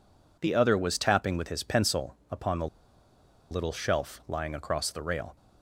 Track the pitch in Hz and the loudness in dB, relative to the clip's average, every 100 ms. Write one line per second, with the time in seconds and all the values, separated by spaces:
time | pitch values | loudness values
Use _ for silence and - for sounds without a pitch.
0 | _ _ _ _ - 104 120 101 90 - | _ _ _ _ 0 4 4 4 2 0
1 | - 101 98 87 82 78 - 120 107 87 | 4 4 2 -2 -4 -6 0 2 2 0
2 | 62 - _ - 101 87 80 _ _ _ | -4 -14 _ -6 -2 -2 -4 _ _ _
3 | _ _ _ _ _ 85 82 - - 80 | _ _ _ _ _ -4 -4 -4 0 0
4 | 71 - - 80 78 76 - 80 - 80 | 0 -12 -6 -4 -4 -6 -4 -2 -2 -6
5 | 78 85 52 - _ _ | -4 -4 -4 -14 _ _